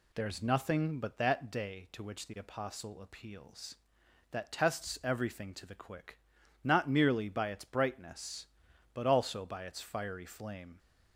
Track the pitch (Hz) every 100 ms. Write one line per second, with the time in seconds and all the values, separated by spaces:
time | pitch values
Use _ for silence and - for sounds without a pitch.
0 | _ - 107 - 113 135 - 156 156 147
1 | 110 - 120 143 117 120 101 95 87 -
2 | 104 101 - 104 98 - 104 - 107 98
3 | 95 - 110 98 71 - - - _ _
4 | _ _ _ 117 - - 160 - - -
5 | 127 123 120 - 98 90 92 98 - 90
6 | - - _ _ _ _ 131 151 143 139
7 | 147 117 104 98 107 98 - 127 131 123
8 | 87 82 - - - _ _ _ _ -
9 | 123 135 - 104 92 95 92 - - 110
10 | 101 92 87 - 107 95 87 87 _ _
11 | _